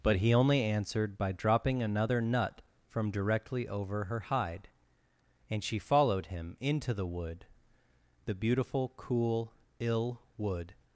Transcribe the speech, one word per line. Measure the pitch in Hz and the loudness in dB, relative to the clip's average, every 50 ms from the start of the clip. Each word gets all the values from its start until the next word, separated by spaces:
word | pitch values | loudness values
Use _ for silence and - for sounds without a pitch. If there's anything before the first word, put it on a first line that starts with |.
| - | 4
But | 107 107 | 4 4
he | 92 104 117 117 | 6 6 6 6
only | 120 127 139 143 139 113 | 6 6 6 4 4 2
answered | 107 107 107 101 - - 110 107 104 98 | 2 2 0 0 0 0 0 -2 -2 -2
by | - 101 95 | -2 -2 -2
dropping | 95 - - 107 110 - - 135 131 127 | -2 0 2 2 2 4 2 0 0 0
another | 117 104 104 104 110 113 127 120 | 0 0 0 0 2 2 2 0
nut | 117 113 120 120 117 117 - - - _ _ _ _ _ | 2 2 2 0 0 -2 -4 -12 -20 _ _ _ _ _
from | - 117 107 104 | -6 -4 -2 -2
directly | 101 104 98 104 110 110 - - 127 123 117 | -2 0 0 2 0 0 -2 -4 -6 -6 -4
over | - 101 101 101 95 101 104 101 | -4 -4 -6 -4 -4 -4 -4 -4
her | 92 117 113 | -4 -4 -6
hide, | 95 - 139 127 104 85 85 - - - _ _ _ _ _ _ _ _ _ _ _ _ _ _ _ _ | -4 -2 -2 -2 -2 -4 -6 -10 -14 -18 _ _ _ _ _ _ _ _ _ _ _ _ _ _ _ _
and | 110 107 - | -6 -4 -4
she | - 113 104 | -4 -6 -6
followed | - - 143 143 147 123 98 95 87 | -2 2 4 4 4 4 2 0 -2
him | - 92 85 82 85 90 _ | -6 -8 -8 -8 -10 -10 _
into | 123 139 151 151 - 131 110 | -2 -2 -2 -2 -2 -4 -4
the | 98 95 | -2 -4
wood | 87 87 87 85 82 85 87 - - - _ _ _ _ _ _ _ _ _ _ _ _ _ _ | -4 -4 -6 -6 -6 -8 -10 -14 -20 -20 _ _ _ _ _ _ _ _ _ _ _ _ _ _
the | - 101 | -6 -4
beautiful, | 92 107 113 123 127 123 - - 135 131 123 _ | -2 0 0 2 2 0 -2 -2 -4 -4 -4 _
cool, | - - - 123 120 117 117 113 113 113 113 - _ _ _ _ _ | -16 -6 -2 0 0 2 2 0 -2 -4 -6 -14 _ _ _ _ _
ill | 117 117 117 113 117 123 120 - _ _ _ | -2 0 0 0 -2 -2 -6 -10 _ _ _
wood. | - 104 101 92 85 85 85 - - _ _ _ | -4 -2 -2 -2 -2 -6 -10 -14 -20 _ _ _